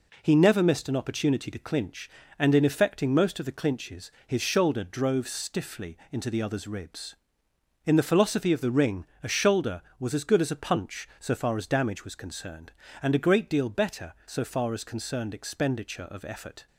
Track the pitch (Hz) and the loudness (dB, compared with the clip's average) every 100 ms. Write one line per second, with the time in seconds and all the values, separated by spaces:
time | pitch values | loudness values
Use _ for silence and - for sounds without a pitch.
0 | _ - - 151 185 208 175 135 - 131 | _ -4 4 8 8 6 4 2 0 -4
1 | 123 - 151 123 - 107 - 156 92 - | -2 -2 0 0 -4 -12 -4 -2 -4 -10
2 | - - - - 143 143 143 - 202 - | -18 -20 -20 0 4 6 4 4 0 2
3 | 127 139 190 - 135 - 156 127 - 87 | 2 2 2 -2 -8 -2 -2 -2 -8 -14
4 | - _ _ 123 - 190 175 120 90 120 | -16 _ _ -4 0 2 2 0 -6 -2
5 | 131 135 123 - - - - - 87 82 | 0 0 -2 -8 -6 -6 -8 -12 -12 -12
6 | - 123 123 113 107 104 101 104 82 - | -10 -8 -4 -4 -2 -6 -6 -10 -10 -14
7 | - - _ _ _ _ _ _ - 156 | -16 -18 _ _ _ _ _ _ 4 4
8 | 156 170 208 - 180 151 127 127 135 95 | 6 4 4 2 0 0 2 2 2 0
9 | - _ - - 202 196 131 90 _ _ | -10 _ -6 2 2 2 -2 -8 _ _
10 | 127 147 - 208 156 147 - 143 92 - | -4 -4 2 2 2 -4 -2 -2 -2 -12
11 | - - - 120 123 110 - 135 123 98 | -16 -12 -4 -2 -2 -2 0 0 0 -4
12 | - - 87 - 95 80 82 _ - - | -12 -12 -12 -12 -12 -14 -20 _ -20 -6
13 | 139 139 165 208 175 147 123 104 208 - | 0 2 4 2 2 0 0 -2 -2 -4
14 | 85 - - - 120 131 120 113 - 117 | -14 -16 -8 -6 -4 -2 -2 -4 -6 -10
15 | - 131 110 101 - - 143 120 101 - | -6 -6 -6 -8 -12 -2 -2 -2 -6 -12
16 | 90 101 - - - - - | -12 -12 -12 -12 -14 -18 -20